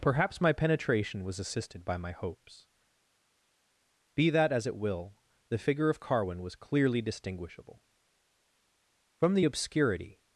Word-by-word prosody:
Perhaps 165 Hz, +7 st, +2 dB
my 165 Hz, -2 st, +7 dB
penetration 145 Hz, -11 st, +1 dB
was 95 Hz, 0 st, -7 dB
assisted 100 Hz, -2 st, -7 dB
by 90 Hz, -, -2 dB
my 90 Hz, 0 st, -7 dB
hopes. 90 Hz, -, -11 dB, 1.5 s
Be 160 Hz, +3 st, +5 dB
that 155 Hz, -2 st, +5 dB
as 120 Hz, -3 st, 0 dB
it -, -, -3 dB
will, 100 Hz, -1 st, -5 dB, 0.3 s
the 115 Hz, -2 st, -1 dB
figure 150 Hz, +4 st, +1 dB
of 155 Hz, -, +1 dB
Carwin 90 Hz, -5 st, -1 dB
was 90 Hz, 0 st, -10 dB
clearly 135 Hz, -4 st, +2 dB
distinguishable. 95 Hz, -5 st, -9 dB, 1.3 s
From 170 Hz, +4 st, +4 dB
the 185 Hz, -4 st, +5 dB
obscurity 145 Hz, -, 0 dB
115 Hz, 135 wpm, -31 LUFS, 95-155 Hz, 1.5 s, my